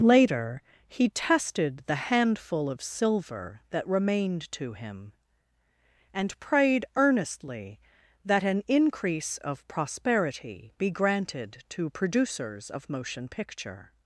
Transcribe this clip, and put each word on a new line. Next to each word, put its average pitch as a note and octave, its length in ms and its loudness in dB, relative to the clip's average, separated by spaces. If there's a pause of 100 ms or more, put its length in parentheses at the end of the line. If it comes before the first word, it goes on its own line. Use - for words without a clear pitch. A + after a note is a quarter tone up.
Later E3 600 6 (240)
he B3 220 2
tested D#3 760 0
the D3+ 100 -2
handful G#3 760 0
of B2+ 100 -8
silver A2+ 880 -2
that - 180 -4
remained G3 680 0
to B2 200 -8
him G#2 400 -12 (1000)
and F#3 280 -4
prayed C4+ 460 4 (100)
earnestly D3 840 0 (440)
that G3 200 2
an G3 240 0
increase B3+ 720 0
of - 280 -8
prosperity D3 1080 -4
be G3 140 0
granted F#3 760 -2
to E3 200 -4
producers D#3 800 -2
of C#3 220 -10
motion B2+ 360 -6
picture. G2+ 680 -12 (120)